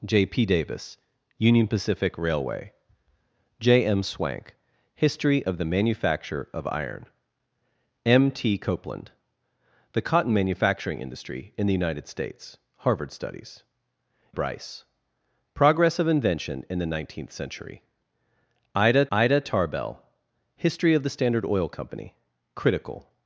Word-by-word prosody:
J 105 -2 +4
P. 115 +3 0
Davis, 85 -6 -2 0.4
Union 115 0 +5
Pacific 110 -2 -1
Railway. 80 -5 -3 0.9
J 125 +1 +6
M. 100 -2 +2
Swank, 100 +1 -6 0.4
History 145 -2 +2
of 95 -2 -3
the 90 - -2
Manufacture 100 +7 -1
of - - -7
Iron. - - -5 1.0
M 130 +3 +6
T. 115 -6 -1
Copeland, - - -6 0.8
The - - +1
Cotton 115 - +2
Manufacturing 95 -9 0
Industry 65 0 -11
in 100 - -1
the 100 - +2
United 80 -5 -2
States - - -9 0.2
(Harvard - - -1
Studies. - - -11 0.7
Bryce, - - -7 0.7
Progress 165 +3 +5
of 175 - +2
Invention 85 - 0
in 90 - -3
the 85 - -2
Nineteenth 80 -2 -7
Century. - - -10 0.9
Ida 120 +7 +6
ida 120 +7 +4
Tarbell, 90 - -2 0.6
History 170 -1 +2
of 150 - +2
the 140 - -2
Standard 125 -4 0
Oil 95 -6 0
Company - - -12 0.4
(Critical). - - -2
105 Hz, 120 wpm, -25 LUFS, 90-135 Hz, 1.0 s, J